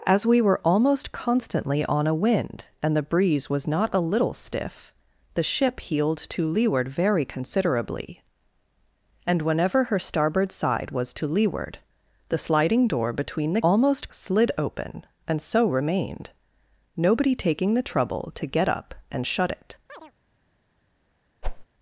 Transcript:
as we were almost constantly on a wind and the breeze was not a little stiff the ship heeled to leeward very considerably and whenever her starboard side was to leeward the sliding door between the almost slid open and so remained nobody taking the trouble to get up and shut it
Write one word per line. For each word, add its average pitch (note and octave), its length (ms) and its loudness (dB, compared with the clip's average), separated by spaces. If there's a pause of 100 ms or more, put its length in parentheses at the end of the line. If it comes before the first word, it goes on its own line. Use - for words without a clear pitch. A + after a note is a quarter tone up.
as G3+ 200 4
we A#3+ 160 6
were G3+ 240 4
almost A#3 460 4
constantly D3+ 720 -2
on D3 220 0
a D#3+ 80 2
wind F#3 500 0 (160)
and D#3 160 2
the D3+ 60 2
breeze E3 460 2
was C#3+ 180 -2
not D#3 260 0
a F#3+ 60 2
little E3+ 340 0
stiff - 600 -8 (400)
the E3 100 0
ship - 380 0
heeled D3+ 360 0 (120)
to D#3+ 180 -2
leeward D#3+ 400 0
very F3 380 0
considerably - 960 -4 (1040)
and F3 160 2
whenever E3 420 2
her G3+ 160 0
starboard E3+ 540 0
side - 360 -2
was B2 220 -2
to - 160 -4
leeward F3 520 0 (500)
the D3+ 80 0
sliding E3+ 500 2
door A#2+ 240 0
between D3+ 400 -2
the A3 120 0
almost A#3+ 500 2
slid G#3+ 460 0
open - 480 -6 (200)
and D#3 140 -2
so A3+ 260 2
remained D3+ 640 -2 (640)
nobody F#3 400 2
taking F#3 380 0
the B3 100 0
trouble - 520 -2
to - 100 -6
get D#3+ 240 0
up - 260 -4 (160)
and B2+ 160 -4
shut F3+ 240 -2
it - 280 -12 (2000)